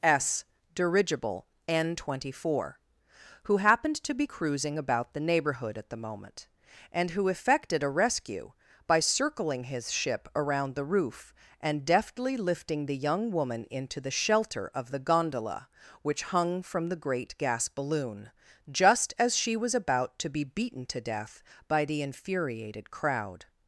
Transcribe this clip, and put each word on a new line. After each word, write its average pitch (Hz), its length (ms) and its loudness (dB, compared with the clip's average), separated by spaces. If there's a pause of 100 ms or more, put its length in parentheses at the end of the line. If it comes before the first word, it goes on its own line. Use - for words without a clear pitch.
S. 151 420 4 (280)
Dirigible 170 720 0 (220)
N 165 280 0
twenty 135 460 -8
four, 127 380 -2 (640)
who 208 140 2
happened 233 400 4
to - 180 -4
be 285 100 0
cruising 147 540 -2
about 131 340 0
the 147 80 -6
neighborhood 147 560 0
at 110 140 -12
the 120 60 -8
moment 110 520 -12 (440)
and 175 180 0
who 190 180 0
effected 185 540 2
a 143 60 0
rescue 139 640 0 (340)
by 165 140 6
circling 160 640 0
his 123 260 -8
ship - 460 -2
around 139 400 0
the 143 80 -2
roof 156 500 -2 (260)
and 147 240 -2
deftly 247 520 2
lifting 160 500 -2
the 139 100 -2
young 170 360 0
woman 123 400 -2
into 131 280 -6
the 135 100 -6
shelter 214 580 0
of 127 240 -6
the 139 80 -4
gondola 135 680 0 (340)
which 147 200 -2
hung 175 400 0
from 170 280 -2
the 170 80 -4
great 131 420 -4
gas 120 280 0
balloon 139 640 -4 (400)
just 190 460 6
as 240 180 2
she 226 220 0
was 233 180 0
about 131 440 0
to 165 100 -4
be 147 160 -2
beaten 135 400 -6
to 123 160 -6
death 110 420 -8 (240)
by 151 200 2
the 147 160 -2
infuriated 120 880 -6
crowd. 107 560 -2 (200)